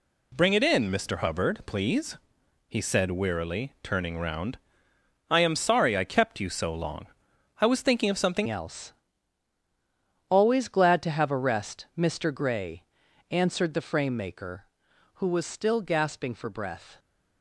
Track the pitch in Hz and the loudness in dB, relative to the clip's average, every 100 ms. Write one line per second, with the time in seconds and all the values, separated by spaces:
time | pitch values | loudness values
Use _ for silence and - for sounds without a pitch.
0 | _ _ _ 131 180 202 294 233 101 95 | _ _ _ 0 2 4 4 2 2 -2
1 | - 90 87 80 117 220 - 101 101 233 | -4 -2 -2 0 -2 -2 -6 -2 0 -2
2 | 320 - _ _ _ _ _ 113 - 107 | -4 -14 _ _ _ _ _ -6 0 0
3 | 92 90 95 85 82 92 135 _ - 95 | 2 0 -2 -2 -4 -6 -8 _ -4 -4
4 | 87 82 85 78 98 - _ _ _ _ | -2 -4 -4 -4 -6 -10 _ _ _ _
5 | _ _ _ 170 170 160 - 247 147 98 | _ _ _ 2 2 0 2 2 4 2
6 | 92 - 226 - 95 - 85 82 78 82 | 2 2 0 -2 -6 -4 -4 -4 -6 -8
7 | 90 _ _ _ _ _ 220 254 - 240 | -14 _ _ _ _ _ 2 2 2 2
8 | 208 196 185 180 214 107 82 - - _ | 0 0 0 0 -2 -4 -8 -12 -16 _
9 | _ _ _ _ _ _ _ _ _ _ | _ _ _ _ _ _ _ _ _ _
10 | _ _ _ 190 214 262 226 196 175 175 | _ _ _ 4 6 4 0 4 6 6
11 | 175 151 147 139 131 107 - - - - | 2 0 0 2 0 0 -4 -16 -14 0
12 | 170 - 170 135 139 113 90 85 _ _ | 0 0 -4 -2 -2 -2 -4 -10 _ _
13 | _ _ _ 170 180 - 175 156 - 156 | _ _ _ 0 2 2 0 0 -2 0
14 | 139 120 95 - 92 92 _ _ _ _ | 0 -2 -4 -8 -10 -10 _ _ _ _
15 | _ _ 190 175 - - 214 233 175 156 | _ _ -2 0 -2 -4 0 0 0 0
16 | 151 - 131 113 117 104 98 85 - - | 0 -2 -8 -6 -8 -6 -8 -8 -14 -20
17 | _ _ _ _ | _ _ _ _